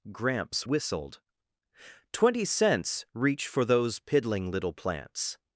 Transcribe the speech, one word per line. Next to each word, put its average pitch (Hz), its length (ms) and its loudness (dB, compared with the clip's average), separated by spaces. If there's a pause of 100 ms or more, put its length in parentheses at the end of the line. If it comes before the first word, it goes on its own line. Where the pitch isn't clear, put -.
(100)
Gramps 113 560 -4
whistled. 95 560 -4 (920)
"Twenty 233 320 4
cents 170 680 0
reach 139 340 0
for 131 180 2
those 120 340 2
piddling 110 520 0
little 92 220 -2
plants?" - 640 -6 (180)